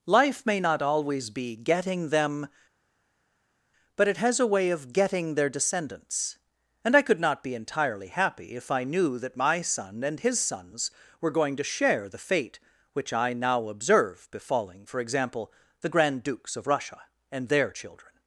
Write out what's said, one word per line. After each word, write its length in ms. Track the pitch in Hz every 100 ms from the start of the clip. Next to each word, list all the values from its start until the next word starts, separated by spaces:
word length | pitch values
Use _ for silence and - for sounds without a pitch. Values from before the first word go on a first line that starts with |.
| -
Life 400 | 214 277 - -
may 120 | 202
not 220 | 180 151
always 480 | 143 151 143 139 113
be 260 | 107 123
"getting" 540 | 113 120 170 185 180 156
them, 380 | 151 147 147 143 _ _ _ _ _ _ _ _ _ _ _ _ _ _
but 140 | - 202
it 80 | 185
has 240 | 233 247
a 60 | 240
way 240 | 202 180
of 200 | 170 131
"getting" 440 | 139 196 185 165
their 140 | 147 143
descendants, 880 | 139 - 185 147 - _ - - - _ _ _ _
and 140 | 226 285
I 60 |
could 180 | 277 175
not 240 | 165 139
be 100 | 135
entirely 540 | 120 110 156 143 104 95
happy 480 | 175 185 - 92 120
if 160 | -
I 100 | 135
knew 340 | 127 175 165 123
that 180 | 123 120
my 240 | 139 170
son 420 | 165 - 95 107
and 160 | 139 156
his 220 | 233 247
sons 500 | - 101 90 110 - _ - _
were 80 | 165
going 280 | 156 147 139
to 60 |
share 460 | 143 - 277 139 101
the 80 | -
fate 420 | - 185 113 - _ _ _
which 180 | 143 -
I 220 | 117 123
now 340 | 123 127 123 110
observe 600 | 107 120 208 107 87 -
befalling, 560 | 104 - 127 98 92 98
for 120 | 131
example, 540 | 117 135 123 120 104 _ _ _
the 100 | 170
grand 320 | 170 151 131
dukes 340 | 143 120 - 120
of 80 |
Russia 380 | 123 143 - - - _ _
and 180 | 139 123
their 220 | 147 117
children. 440 | - 95 82 - _